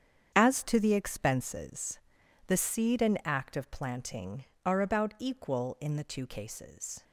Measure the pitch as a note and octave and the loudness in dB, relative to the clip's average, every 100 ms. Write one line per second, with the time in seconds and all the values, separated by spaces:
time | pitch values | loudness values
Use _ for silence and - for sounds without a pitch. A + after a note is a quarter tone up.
0 | _ _ _ G3 A#3+ C4 - A#3 G#3+ G3+ | _ _ _ 6 6 4 0 2 4 2
1 | - - C#3+ C3 - F2+ C#2 - - - | 0 0 2 2 -2 -10 -10 -8 -10 -10
2 | _ _ _ _ - F#3 - - A3+ B3 | _ _ _ _ -2 0 0 0 2 4
3 | A3+ G3+ - C#3 - D3 - - C3+ B2 | 4 2 0 -2 -2 -8 -8 -6 -4 -4
4 | - A#2 F#2 A2+ - _ F3+ F#3+ G3 G#3+ | -6 -8 -8 -10 -12 _ -2 0 2 0
5 | G#3+ - B3+ B3+ - B2+ B2 - D3 D3 | 0 -4 -6 -6 -2 -2 -2 -4 -4 -4
6 | D3 - B2+ - G#2+ - - - - - | -4 -8 -8 -8 -10 -12 -16 -12 -12 -12
7 | _ | _